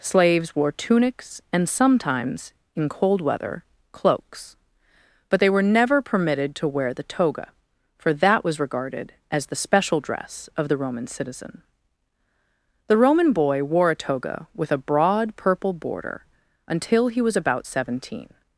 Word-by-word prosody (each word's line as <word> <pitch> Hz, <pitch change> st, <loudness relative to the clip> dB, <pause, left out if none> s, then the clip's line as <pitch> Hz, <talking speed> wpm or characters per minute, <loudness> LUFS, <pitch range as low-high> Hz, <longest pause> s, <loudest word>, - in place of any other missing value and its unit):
Slaves 170 Hz, -3 st, +3 dB
wore 145 Hz, 0 st, +1 dB
tunics 240 Hz, -, 0 dB
and 175 Hz, -1 st, +2 dB
sometimes, 150 Hz, -, +1 dB, 0.2 s
in 155 Hz, -3 st, -2 dB
cold 195 Hz, +4 st, +1 dB
weather, 145 Hz, -3 st, -4 dB, 0.3 s
cloaks; -, -, -2 dB, 0.7 s
but 195 Hz, -, +3 dB
they 200 Hz, -, +6 dB
were 195 Hz, 0 st, +3 dB
never 235 Hz, +8 st, +4 dB
permitted 150 Hz, -, -1 dB
to 160 Hz, -, -2 dB
wear 135 Hz, -4 st, -2 dB
the 130 Hz, -, -9 dB
toga, -, -, -2 dB, 0.5 s
for 165 Hz, -, +1 dB
that 195 Hz, +9 st, +4 dB
was 160 Hz, -2 st, -2 dB
regarded 130 Hz, -2 st, -6 dB, 0.2 s
as 150 Hz, -2 st, -2 dB
the 150 Hz, -, -9 dB
special 175 Hz, 0 st, +2 dB
dress -, -, -9 dB
of 155 Hz, -3 st, -2 dB
the 150 Hz, -, +2 dB
Roman 130 Hz, -3 st, -6 dB
citizen. 130 Hz, -2 st, -10 dB, 1.3 s
The 215 Hz, -, +5 dB
Roman 295 Hz, +7 st, +6 dB
boy 140 Hz, -, +1 dB
wore 170 Hz, +4 st, +3 dB
a -, -, -2 dB
toga 140 Hz, +4 st, -6 dB
with 155 Hz, -1 st, -5 dB
a 145 Hz, -, +3 dB
broad 180 Hz, -, +1 dB
purple 190 Hz, +1 st, 0 dB
border 170 Hz, -4 st, -9 dB, 0.4 s
until 230 Hz, +9 st, +1 dB
he 245 Hz, +1 st, -2 dB
was 225 Hz, -3 st, +1 dB
about 130 Hz, -10 st, -1 dB
seventeen. 130 Hz, -1 st, -6 dB
165 Hz, 150 wpm, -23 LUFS, 140-205 Hz, 1.3 s, they